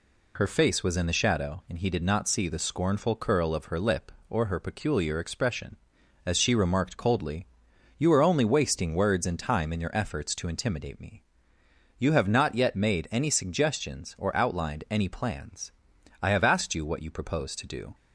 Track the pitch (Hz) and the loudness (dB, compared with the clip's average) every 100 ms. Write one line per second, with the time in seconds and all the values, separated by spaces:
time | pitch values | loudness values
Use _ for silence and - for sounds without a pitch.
0 | _ _ _ - 101 - 151 - 95 87 | _ _ _ -2 0 4 2 2 0 0
1 | 85 - 110 80 71 82 - 85 95 87 | 0 2 2 2 -2 -8 -10 -4 -2 0
2 | 87 104 - - 87 80 - - 90 95 | 0 0 0 -2 -2 -2 -4 -2 -2 0
3 | - 110 - 95 82 78 - 82 110 71 | -2 -2 0 2 2 -2 -4 -2 0 -2
4 | - - - 110 110 85 - - 151 127 | -4 -20 -6 -2 -2 -2 -6 -6 -2 0
5 | 80 78 85 - 127 - - - _ _ | 0 -2 -6 -2 -2 -2 -12 -18 _ _
6 | _ _ - 87 - 120 90 92 87 - | _ _ -2 0 2 4 4 2 -2 -2
7 | 120 120 76 78 - _ _ _ _ _ | 0 0 -2 -8 -10 _ _ _ _ _
8 | 160 143 165 160 110 147 147 - 85 82 | 4 6 6 4 4 4 2 0 0 2
9 | 104 92 87 85 - 110 78 82 82 107 | 2 2 0 -4 0 0 0 -2 -2 -2
10 | 98 78 - - 87 80 123 78 69 - | -4 -6 -6 -6 -6 -4 -4 -4 -8 -12
11 | - - _ _ _ _ _ _ _ _ | -16 -18 _ _ _ _ _ _ _ _
12 | 127 156 98 117 147 113 123 95 107 90 | 4 4 4 4 4 2 0 2 2 2
13 | 78 117 151 - 92 87 151 - - 69 | 0 -2 0 0 -2 0 0 0 -8 -10
14 | - - 98 80 120 87 80 76 - 107 | -14 -4 -2 2 0 0 -2 -4 -4 0
15 | 95 - 123 71 - - - _ _ _ | 0 -2 -6 -6 -12 -14 -16 _ _ _
16 | - - 95 101 120 185 - 82 76 82 | -20 -2 2 4 4 2 0 -4 -2 -4
17 | 78 - 76 82 69 - - 64 50 - | -4 -8 -4 -4 -4 -10 -10 -10 -10 -16
18 | _ | _